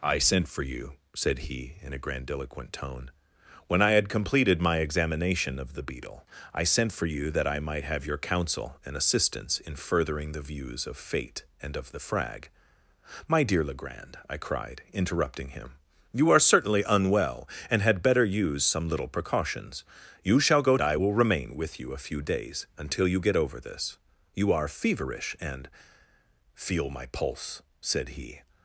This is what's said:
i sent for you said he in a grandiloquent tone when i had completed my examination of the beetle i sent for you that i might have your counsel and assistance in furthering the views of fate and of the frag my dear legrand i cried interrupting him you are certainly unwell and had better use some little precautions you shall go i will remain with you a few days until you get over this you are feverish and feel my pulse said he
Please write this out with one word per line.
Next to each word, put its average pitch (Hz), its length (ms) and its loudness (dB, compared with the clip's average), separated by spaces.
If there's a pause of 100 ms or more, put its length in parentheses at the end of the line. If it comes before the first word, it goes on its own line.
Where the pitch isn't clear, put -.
i 73 140 0
sent 87 300 2
for - 160 -6
you 64 320 -8 (200)
said 69 240 0
he 65 420 -8
in 69 120 -10
a 69 60 -8
grandiloquent 65 720 -8
tone 64 380 -10 (560)
when 90 160 4
i 104 80 6
had 104 180 6
completed 107 500 4
my 85 200 4
examination 80 800 0
of 65 140 -8
the 73 100 -8
beetle 60 420 -12 (300)
i 82 80 -2
sent 117 280 2
for - 140 -4
you 76 240 -2
that 76 180 0
i 73 120 -2
might 76 240 -4
have 73 220 -6
your 71 120 -2
counsel 85 680 -2
and 71 140 -8
assistance - 600 0
in - 160 -10
furthering 76 560 -2
the 76 100 -6
views 67 460 -8
of 65 100 -10
fate - 460 -6 (180)
and 71 160 -8
of 67 140 -10
the - 80 -10
frag 58 500 -4 (760)
my 160 160 4
dear 95 200 4
legrand 65 540 -8 (100)
i 71 100 -6
cried 58 440 -6 (100)
interrupting 82 580 -2
him 60 280 -14 (340)
you 151 200 6
are 156 80 10
certainly 107 420 6
unwell 95 680 4 (220)
and 104 140 2
had 101 180 4
better 127 240 6
use 92 400 0
some 80 240 0
little 67 180 0
precautions - 760 -4 (400)
you 110 160 6
shall 147 240 6
go 131 160 6
i 76 160 2
will 95 200 2
remain 82 420 2
with 78 240 -6
you 64 140 -8
a 65 120 -10
few 73 160 -4
days 65 460 -4 (100)
until 78 300 0
you 90 120 2
get 92 160 2
over 71 240 0
this - 380 -10 (380)
you 98 160 2
are 78 160 2
feverish 73 720 -4
and 67 280 -8 (880)
feel 78 360 -2
my 64 180 -10
pulse - 560 -6 (180)
said 67 280 -4
he 62 320 -12 (220)